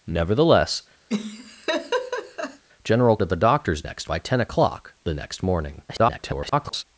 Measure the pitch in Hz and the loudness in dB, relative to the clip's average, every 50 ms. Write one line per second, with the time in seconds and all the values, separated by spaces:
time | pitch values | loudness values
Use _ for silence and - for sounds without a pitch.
0 | _ - 82 82 82 85 107 127 160 165 127 90 76 - - - - _ _ _ | _ -4 -2 -2 0 2 2 4 6 6 6 6 6 2 -4 -10 -10 _ _ _
1 | _ _ 233 - - - - - - - - - - - 330 302 - - 494 480 | _ _ -6 -6 -6 -10 -14 -16 -20 -20 -20 -8 -4 -4 -4 -4 -4 -2 -4 -4
2 | - - - 466 - - - - 311 269 - _ _ _ _ _ _ - 107 120 | -2 -4 -8 -8 -10 -12 -12 -10 -10 -10 -12 _ _ _ _ _ _ 0 2 4
3 | 123 117 110 - 98 85 92 85 107 113 135 147 - - 80 76 - 57 - - | 6 4 4 4 2 -2 0 2 4 4 4 4 2 -2 -4 -4 -6 -12 -12 -12
4 | - - 76 82 - - 131 123 110 - - 170 147 - - 82 _ - _ _ | -6 -6 -6 -6 -2 0 0 0 0 0 2 2 2 2 0 -6 _ -20 _ _
5 | _ 87 78 71 - - - - - 92 92 85 76 71 76 - - - - - | _ -6 -4 -4 -8 -10 -10 -4 -2 0 0 0 -2 -6 -10 -14 -18 -16 0 2
6 | 110 120 - - - - - 67 71 - - - - - - - - _ _ | 2 2 2 -2 -10 -8 -8 -8 -4 -2 -2 -2 -2 -4 -10 -10 -12 _ _